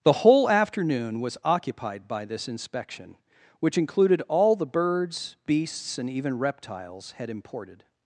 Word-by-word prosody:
The 150 -2 +7
whole 250 - +7
afternoon 155 - +1
was 125 0 -5
occupied 110 - -3
by 105 0 -6
this 110 +4 -7
inspection, 115 -2 -10 0.4
which 160 +1 0
included 180 +2 +3
all 205 +7 +5
the 160 - -4
birds, 175 +3 -2
beasts, 155 0 -2
and 125 -1 -5
even 130 -1 -4
reptiles 95 -10 -7
had 120 -2 -8
imported. 110 -3 -12
150 Hz, 140 wpm, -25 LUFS, 115-175 Hz, 0.4 s, The